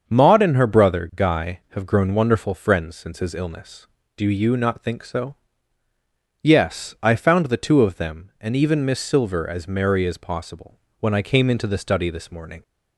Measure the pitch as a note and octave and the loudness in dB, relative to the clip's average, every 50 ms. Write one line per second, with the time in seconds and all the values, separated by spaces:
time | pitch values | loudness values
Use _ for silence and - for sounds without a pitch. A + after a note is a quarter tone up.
0 | _ _ A2+ B2 C#3 E3 G#3 A3 G#3+ F3 C#3 B2+ C3 A2 G2+ A2 G#2 F#2+ F2 F2 | _ _ 2 4 6 6 6 6 4 2 2 2 0 4 6 6 6 6 2 -2
1 | E2+ E2+ - - G2 F#2 E2+ D#2+ E2 F2+ F#2 - _ _ - G2+ G2 - - G2+ | -8 -8 -4 -2 0 0 0 -2 -4 -8 -10 -12 _ _ -10 -10 -4 0 0 0
2 | F#2+ F#2+ G2 G#2+ A2 A#2 A2+ G#2+ - G#2 F#2+ - - A2 G2 F2 E2 D#2 - - | 2 2 0 0 2 2 2 0 0 -6 -8 -4 0 0 2 2 0 -6 -14 -14
3 | - F2 E2 - F#2 E2+ - E2 F#2 E2+ D#2 D#2+ - - - - _ _ _ _ | -14 -14 -8 -8 -8 -6 -6 -8 -8 -8 -10 -14 -18 -20 -20 -20 _ _ _ _
4 | _ _ _ - G#2 G2+ G2+ G2 G#2+ A#2 B2 B2 A#2+ A#2 A#2 - _ A#2 A#2 A#2+ | _ _ _ -4 -2 -2 0 0 0 0 0 0 0 -2 -4 -4 _ -8 -8 -8
5 | - - - B2+ B2 C3+ C#3+ _ _ _ _ _ _ _ _ _ _ _ _ _ | -12 -8 -8 -8 -8 -8 -12 _ _ _ _ _ _ _ _ _ _ _ _ _
6 | _ _ _ _ _ _ _ _ - D3 D#3 C3+ F#2+ - - - - - - _ | _ _ _ _ _ _ _ _ 2 4 4 4 4 0 -6 -14 -16 -16 -16 _
7 | - A2 A#2 - - D#3+ E3+ F#3 E3 B2+ A#2+ - - - D3+ C#3+ A#2 G2 F2+ - | 0 0 0 2 2 2 2 4 2 0 -4 -4 0 2 4 4 4 4 2 -4
8 | E2+ D#2+ D#2 E2 F#2 - _ _ - A2 A#2+ C3+ D3+ D3 D#3 D3+ C3+ C3+ C3 - | -8 -8 -8 -12 -18 -20 _ _ -8 -4 -2 0 0 0 0 0 0 -2 -4 -4
9 | - - - C#3+ B2 G2 F#2 E2+ D#2+ - F2 F2+ D#2+ F#2 F#2+ G2 G2 G2 G2 F#2 | -4 0 0 0 0 0 -4 -4 -4 -4 -8 -8 -8 -6 -4 -2 0 0 2 0
10 | F#2 F2+ E2+ - - - F2 E2 - - - E2 - - _ _ _ _ _ _ | 0 -2 -4 -6 -8 -8 -8 -8 -8 -10 -16 -18 -18 -20 _ _ _ _ _ _
11 | - A2 G#2 G2+ G2 - - C3 B2+ B2+ B2 G#2+ - G#2 G2+ F#2+ - - G2+ F2+ | -2 -2 0 -2 -2 2 2 2 2 2 0 -2 -2 -4 -4 -6 -2 -2 -2 0
12 | F2 E2+ D#2+ E2 - - F2 E2 D#2+ D#2+ D#2+ D#2+ _ _ _ _ _ _ _ | 0 -4 -6 -8 -14 -14 -16 -16 -14 -14 -16 -18 _ _ _ _ _ _ _